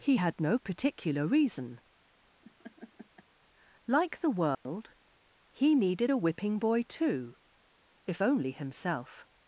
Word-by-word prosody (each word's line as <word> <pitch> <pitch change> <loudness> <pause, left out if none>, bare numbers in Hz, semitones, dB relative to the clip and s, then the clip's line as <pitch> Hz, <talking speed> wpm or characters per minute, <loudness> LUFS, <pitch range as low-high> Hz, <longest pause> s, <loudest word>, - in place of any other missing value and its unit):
He 275 -3 +4
had 175 -8 0
no 205 +11 +2
particular 175 - -2
reason. 140 - +1 2.1
Like 300 +8 +1
the 320 -4 +2
world, 165 - -3 0.6
he 295 +3 +4
needed 235 +3 +2
a 275 - +3
whipping 205 +2 -1
boy 225 +2 +2
too, 225 - -2 0.7
if 180 +2 -2
only 205 - +2
himself. 140 +1 -5
195 Hz, 110 wpm, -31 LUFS, -, 2.1 s, He